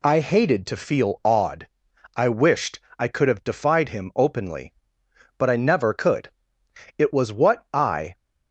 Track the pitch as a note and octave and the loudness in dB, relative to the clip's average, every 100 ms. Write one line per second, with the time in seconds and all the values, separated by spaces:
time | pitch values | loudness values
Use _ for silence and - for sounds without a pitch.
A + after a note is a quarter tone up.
0 | D3 D#3+ C#3 F#3+ A3+ G#2 F#2 G#2 - D3 | 2 0 2 0 2 0 -2 -10 -4 0
1 | G2+ - G#2+ A2 F2 C#2+ - _ _ _ | 0 0 0 2 0 -6 -20 _ _ _
2 | - - B2 A2 D#3+ C3 - - _ - | -12 -2 -2 2 2 2 -2 -12 _ -6
3 | A#2+ - C3+ A2 - G#2+ D3 E3 C#3+ A2 | -6 0 0 0 -4 -2 0 0 -2 -6
4 | F#2 - D3 A#2+ F#2+ D2 B1+ _ _ _ | -6 0 0 -2 -8 -10 -12 _ _ _
5 | _ _ _ _ B2+ A#2+ C3 F3 A2 G#2+ | _ _ _ _ 0 2 2 2 0 0
6 | F3 A#2+ - _ _ _ _ - - - | 0 -2 -6 _ _ _ _ -20 -20 -2
7 | D3 C#3 A2+ G#2 F3 A#3+ _ C#3+ C3 D#2 | 0 2 -2 2 2 2 _ -2 0 -2
8 | D#2+ - _ _ _ | -8 -14 _ _ _